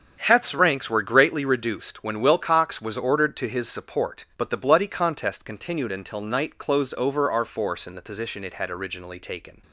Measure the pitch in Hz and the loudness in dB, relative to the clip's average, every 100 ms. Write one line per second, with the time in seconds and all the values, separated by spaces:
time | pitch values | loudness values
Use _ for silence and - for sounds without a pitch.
0 | _ - - 240 - 139 175 135 - 110 | _ -8 4 4 4 4 4 4 2 0
1 | 104 123 151 160 135 127 113 98 - - | 6 6 8 4 0 2 0 -4 -8 -8
2 | 110 107 127 165 - 160 160 - 110 110 | -6 2 4 4 4 2 2 -4 -6 -4
3 | 127 151 151 - 117 120 117 - - 151 | 0 2 0 -2 -4 -4 -4 -8 -6 -2
4 | 101 - - - 120 98 131 160 196 - | -2 -6 -20 -6 -4 -2 4 4 4 -2
5 | 170 151 107 - - 107 - 170 117 95 | -2 0 -6 -6 -12 -10 -4 -4 -2 -4
6 | 95 104 107 123 156 _ - 143 135 - | -6 -8 -4 -2 -4 _ 0 0 0 -2
7 | 131 139 139 113 117 - 101 87 - 90 | -2 0 0 0 -2 -2 -2 -4 -8 -12
8 | - 104 113 104 95 - 95 90 95 90 | -10 -8 -8 -8 -10 -6 -6 -4 -6 -8
9 | 90 90 - 90 87 82 _ | -10 -12 -10 -12 -12 -20 _